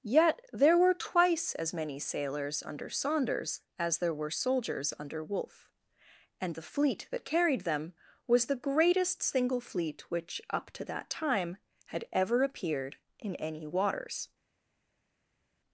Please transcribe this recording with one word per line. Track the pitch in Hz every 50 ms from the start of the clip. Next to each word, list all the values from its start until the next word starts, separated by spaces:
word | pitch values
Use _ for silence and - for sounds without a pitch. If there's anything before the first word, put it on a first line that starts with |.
| -
Yet | 214 226 302 330 339 - - - -
there | - 208 269 311 349
were | 349 359 370 359
twice | 359 - - - 349 349 359 339 - - - -
as | - 165 160 -
many | 170 156 156 135 143
sailors | - - - 151 143 139 139 147 143 143 151 - -
under | 156 151 - - -
Saunders | - - - 285 311 302 269 160 135 - - - - - _ _ _
as | - 170 170 165
there | - 180 170 156
were | 147 151 151
soldiers | - - - 254 262 262 233 - 147 - 143 - -
under | - 147 143 165 156 156
Wolfe, | 170 202 185 - - - - - _ _ _ _ _ _ _ _ - - - _ _ _ _
and | 190 175 165
the | 165
fleet | 165 - - 185 294 285 214 - - _
that | - - _
carried | - 302 339 349 330 277 196
them | 175 170 156 143 156 170 - _ - - _ _ _
was | - 233 247 240
the | - 277
greatest | 240 - 277 277 302 330 349 349 370 370 - - _ -
single | - - 262 254 247 262 247
fleet | - - - 185 170 156 147 - - _
which, | 170 170 165 - - - - -
up | - 175 - -
to | - - 185
that | - 165 - - _
time, | - - 320 302 247 202 180 170 185 - _ _ _ _ _
had | - - 175 - _ -
ever | 190 185 196 233 247 269
appeared | 269 - - - 160 156 135 131 135 - _ _ _ _ _
in | - - 160
any | - 156 160 160 156 156
waters. | 151 170 185 202 196 - - 50 - - - - - _ _ _ _ _ _ _ _ _ _ _ _ _ _ _ _ _ _ _ _ _ _ _ _ _ _ _ _